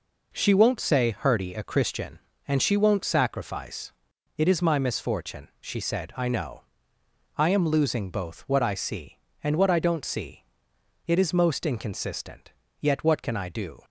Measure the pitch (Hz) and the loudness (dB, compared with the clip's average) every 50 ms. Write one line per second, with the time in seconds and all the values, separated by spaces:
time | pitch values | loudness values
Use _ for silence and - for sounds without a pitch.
0 | _ _ _ _ _ _ _ - - 208 196 190 220 247 262 - - - 160 135 | _ _ _ _ _ _ _ 0 2 4 6 6 6 6 4 0 0 2 2 2
1 | 123 117 107 - - 139 120 104 95 92 90 107 101 - - 143 127 - - - | 2 2 -2 0 2 2 2 2 0 -4 -6 -8 -10 -2 0 0 0 0 -4 -6
2 | 92 69 80 - _ _ _ _ _ - 139 135 - - 202 202 202 214 208 196 | -8 -8 -10 -18 _ _ _ _ _ -2 -2 0 2 2 2 4 4 4 4 2
3 | - - - 151 127 117 - - 82 - - 73 65 58 - - - - _ _ | 0 0 0 2 0 0 -2 -8 -8 -6 -8 -8 -8 -10 -12 -14 -14 -14 _ _
4 | _ _ _ _ _ _ _ - 160 175 185 - 175 165 151 139 135 127 117 - | _ _ _ _ _ _ _ 0 2 2 2 2 2 2 2 2 2 0 -2 -2
5 | - 127 110 90 - - - 71 71 _ _ _ - - - 113 - - 104 95 | -2 -2 -2 -2 -4 -8 -12 -12 -16 _ _ _ -14 -8 -8 -6 -6 -4 -4 -6
6 | 82 - - - 127 127 127 101 82 67 57 - _ _ _ _ _ _ _ _ | -6 -8 -6 -4 -2 -2 -2 -2 -4 -6 -10 -16 _ _ _ _ _ _ _ _
7 | _ _ _ _ _ _ _ - 151 170 190 202 175 160 151 156 147 131 - 117 | _ _ _ _ _ _ _ 0 2 2 4 2 2 4 4 2 2 2 0 -2
8 | 101 92 85 104 90 82 85 - - - 139 139 127 107 98 - - - 110 90 | -4 -2 -4 -4 -6 -6 -10 -14 -4 0 2 2 2 0 -2 -4 -4 -6 -6 -8
9 | 73 67 - _ _ _ _ _ - 151 151 160 190 190 180 170 151 170 170 156 | -8 -12 -20 _ _ _ _ _ -2 0 2 4 4 4 4 2 2 2 0 0
10 | - - - 113 80 71 80 - _ _ _ _ _ _ _ _ _ _ _ _ | -4 -4 -6 -6 -6 -6 -12 -18 _ _ _ _ _ _ _ _ _ _ _ _
11 | _ - 170 175 190 - 175 180 175 170 143 - - 160 123 110 - 110 95 - | _ 0 2 2 2 2 4 4 4 4 2 0 -2 -4 -4 -2 -4 -6 -6 -4
12 | - 98 87 - - - 57 - _ - _ _ _ _ _ _ - 147 143 - | -6 -6 -6 -6 -10 -12 -14 -14 _ -20 _ _ _ _ _ _ 0 0 0 2
13 | - 160 156 - - - 117 104 92 90 - 113 101 82 69 64 - _ | 2 2 2 2 0 -4 -2 -2 -4 -4 -4 -6 -6 -6 -8 -14 -20 _